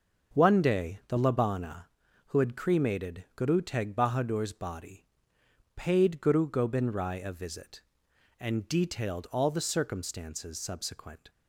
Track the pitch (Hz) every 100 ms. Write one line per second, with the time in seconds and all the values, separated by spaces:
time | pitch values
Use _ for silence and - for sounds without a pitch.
0 | _ _ _ 139 175 202 147 101 85 98
1 | _ 120 131 123 110 95 85 82 - _
2 | _ _ _ 139 127 123 - 175 131 98
3 | 90 85 - - 127 175 180 127 104 101
4 | 120 127 117 110 107 - 90 82 - 95
5 | _ _ _ _ _ _ _ - 170 185
6 | 185 160 151 151 156 131 120 127 123 104
7 | 92 92 95 85 90 80 - - _ _
8 | _ _ _ _ 120 113 101 170 175 -
9 | 107 87 - 123 147 156 - 170 143 95
10 | - - 80 78 85 78 - 87 - -
11 | 82 76 - _